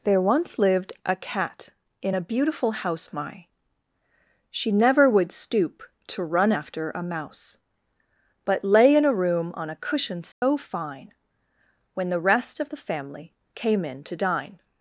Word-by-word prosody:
THERE 200 -2 +4
once 235 - +1
lived 190 -3 +2
a 185 - +1
Cat 185 - -5 0.3
in 190 0 -1
a 185 - 0
beautiful 245 - -1
house; 170 -6 -3
my 170 +5 -9 1.0
She 225 - -2
never 260 +6 +7
would 190 -6 +4
stoop 450 - -1 0.2
to 185 - -4
run 180 +6 +3
after 160 -3 -3
a 175 - -7
mouse, 165 -4 -5 0.9
But 195 0 0
lay 220 +8 +8
in 300 0 +6
a 280 -3 +4
room 175 -2 0
on 160 -2 -6
a - - -9
cushion 195 - -2
so 260 - 0
fine, 285 - -8 0.8
When 185 -1 -3
the 175 - 0
rest 195 - +2
of 295 - -4
the 300 - -10
family 150 - -8 0.2
came 215 -6 0
in 140 -1 -10
to 175 - -9
dine. 185 +1 -2
190 Hz, 160 wpm, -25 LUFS, 170-230 Hz, 1.0 s, lay